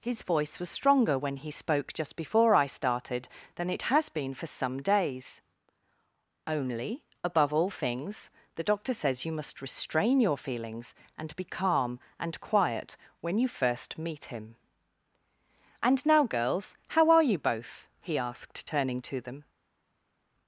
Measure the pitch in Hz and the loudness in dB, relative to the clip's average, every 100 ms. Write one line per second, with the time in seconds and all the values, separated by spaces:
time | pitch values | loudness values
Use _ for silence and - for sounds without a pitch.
0 | 240 233 - 160 151 - 175 - 277 277 | -4 -4 0 0 0 -4 -4 0 4 4
1 | 208 135 143 139 151 - - 147 - - | 4 2 0 -4 -4 -4 0 0 -2 -6
2 | 151 - 160 220 233 180 143 - 135 123 | -6 -6 0 4 6 6 4 0 0 0
3 | - 123 127 - - - 175 180 - 285 | -2 -6 -6 -20 -16 -6 -4 -2 2 2
4 | 302 160 135 135 160 - 127 131 147 208 | 2 -4 -4 -6 -6 -4 -2 -2 2 2
5 | 170 131 - - _ _ _ _ _ _ | 2 -4 -6 -8 _ _ _ _ _ _
6 | _ _ _ _ - 156 131 117 135 254 | _ _ _ _ -4 -2 -2 -2 -4 -8
7 | _ _ 175 165 147 151 185 - 135 123 | _ _ 0 2 4 4 0 0 -2 -2
8 | 160 208 - _ _ - 165 208 - 240 | -6 -6 -6 _ _ -6 0 0 0 0
9 | 143 131 160 156 147 - 139 - - 156 | 0 0 -4 -4 -4 -6 -6 -4 0 0
10 | 208 269 214 143 - 120 113 113 120 - | 2 4 4 0 -4 -6 -6 -8 -10 -16
11 | - - 156 - 185 - 185 151 123 123 | -20 -12 -10 -8 -8 -2 0 2 0 -6
12 | - _ 165 - - 208 156 113 - - | -12 _ -6 -6 0 2 2 0 -6 -16
13 | - _ 170 202 254 - 127 123 - - | -18 _ -4 0 -2 0 0 0 -6 -6
14 | 165 151 - 117 110 117 _ _ _ _ | -8 -8 -10 -10 -12 -18 _ _ _ _
15 | _ _ _ _ _ _ _ _ 240 262 | _ _ _ _ _ _ _ _ 2 4
16 | 302 311 269 120 120 170 - - _ 320 | 6 4 4 2 2 0 -4 -10 _ 4
17 | 320 330 302 180 135 117 - - - _ | 8 8 6 2 2 0 -6 -18 -20 _
18 | - 147 123 120 - - - 151 131 123 | -4 -2 -2 -6 -10 -10 -2 0 0 -2
19 | - 131 120 139 - _ _ _ _ _ | -4 -6 -6 -12 -16 _ _ _ _ _
20 | _ _ _ _ | _ _ _ _